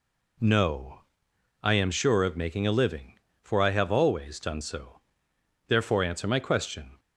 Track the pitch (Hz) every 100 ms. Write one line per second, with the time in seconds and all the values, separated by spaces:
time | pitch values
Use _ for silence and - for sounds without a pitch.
0 | _ _ _ _ 110 107 90 69 67 -
1 | _ _ _ _ _ _ 107 107 95 85
2 | 143 107 92 82 82 101 104 110 120 76
3 | 69 _ _ _ _ 104 98 101 95 110
4 | 160 87 71 73 - 78 - 73 69 -
5 | _ _ _ _ _ _ _ 117 113 104
6 | 90 85 98 131 - 127 - - 69 -
7 | _